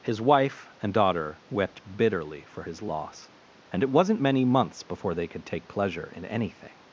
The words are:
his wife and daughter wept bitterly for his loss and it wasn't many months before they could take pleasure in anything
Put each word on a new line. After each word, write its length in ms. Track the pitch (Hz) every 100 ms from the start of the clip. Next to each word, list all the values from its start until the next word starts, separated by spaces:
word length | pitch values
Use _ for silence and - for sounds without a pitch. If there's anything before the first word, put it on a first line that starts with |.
his 160 | - 107
wife 480 | 117 143 135 - - -
and 120 | 104
daughter 500 | 104 95 87 76 76 -
wept 340 | 104 95 - -
bitterly 480 | 98 113 95 78 73
for 200 | - -
his 200 | 87 82
loss 500 | 104 78 78 - - - - - -
and 140 | 87
it 60 | 135
wasn't 320 | 139 185 220
many 240 | 139 135
months 380 | 127 127 110 -
before 300 | - 90 98
they 140 | 85 85
could 180 | 80
take 220 | - 85 -
pleasure 440 | 101 98 82 -
in 80 | -
anything 560 | - 117 101 - - - -